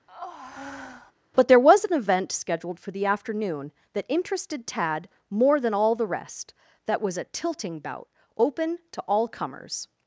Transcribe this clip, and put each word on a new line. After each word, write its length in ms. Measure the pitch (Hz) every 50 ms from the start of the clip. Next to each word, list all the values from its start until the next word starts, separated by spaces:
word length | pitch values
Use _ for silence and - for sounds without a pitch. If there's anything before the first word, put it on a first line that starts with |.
| _ _ 190 294 359 359 330 302 269 254 269 269 269 277 277 269 269 262 254 247 - _ _ _ _ _ _
But 140 | - 254 -
there 100 | 254 247
was 240 | 247 294 381 415 -
an 100 | - 359
event 380 | 285 208 190 185 185 190 -
scheduled 480 | - - - - 170 165 - 175 180 -
for 120 | - 196
the 140 | 175 196 196
afternoon 680 | 196 202 208 - - 214 208 214 190 160 143 139 147 _ _ _ _ _
that 120 | 208 -
interested 580 | - 277 339 359 - 392 359 - _ 311 262 226
Tad 440 | - - - 170 160 156 156 170 - _ _ _ _
more 300 | 196 214 247 277 294 294
than 140 | 240 233 208
all 220 | 196 214 220 226
the 120 | 220 226
rest. 460 | 185 170 - - - - - - - _ _ _ _ _ _ _
That 160 | - 214 -
was 160 | - 196 170
a 80 | 180 143
tilting 560 | _ - - - 339 311 - - 180 165 156
bout, 280 | 143 143 127 - - _ _ _ _ _ _
open 420 | - 233 285 285 - 320 320 339 349 _ _
to 100 | - -
all 260 | - - 202 214 233
comers. 600 | 226 - - 165 135 131 - - - - - - _ _ _ _